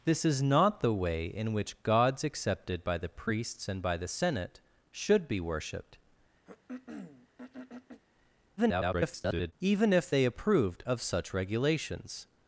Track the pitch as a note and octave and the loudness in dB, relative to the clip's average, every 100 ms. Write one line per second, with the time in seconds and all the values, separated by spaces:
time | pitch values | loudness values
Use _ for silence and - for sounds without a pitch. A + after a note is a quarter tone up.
0 | - D#3+ E3 C3+ C#3 C#3 G3 - A#2+ G#2 | 2 2 2 2 4 6 4 4 0 2
1 | F2 E2 E2 G2+ A2 G#2+ G2 - - A2 | 2 0 -2 -4 -2 -2 -4 -4 2 4
2 | B2 C3+ D3+ - - F#2+ - F2 F2 E2+ | 4 2 -6 -2 -2 -2 -2 -4 -2 -4
3 | E2+ - - A2 A#2 - - F#2+ F2+ E2+ | -4 -6 -4 -2 -4 -8 -8 -4 -2 -2
4 | F2 - F3+ B2 F2 - _ _ _ - | -4 -2 0 0 -6 -12 _ _ _ -10
5 | - G#3 D#3+ G#2 E2 D#2 - F2 - - | 2 2 2 -4 -2 -4 -4 -10 -12 -20
6 | _ _ _ _ - - _ B3+ - A3 | _ _ _ _ -20 -20 _ -16 -12 -14
7 | F3 C3 _ _ B3 B3+ B3+ B3 _ A#3 | -14 -20 _ _ -18 -18 -16 -18 _ -20
8 | _ _ _ _ _ - A#3 D#3+ F2+ F2+ | _ _ _ _ _ 0 0 2 0 0
9 | A2+ - - E2+ F2 _ F#3 G3+ A3 F#3 | -2 -2 -2 -2 -4 _ 0 2 4 4
10 | - C#3 B2+ - - F#3+ G2 F2 - B2 | 4 2 2 0 2 4 2 -2 -4 -4
11 | - F#2 - F#2+ F#2+ A2 C#3+ D#3+ - F2+ | -2 -4 -2 -4 -2 0 0 0 -4 -10
12 | G2+ - - _ | -10 -16 -16 _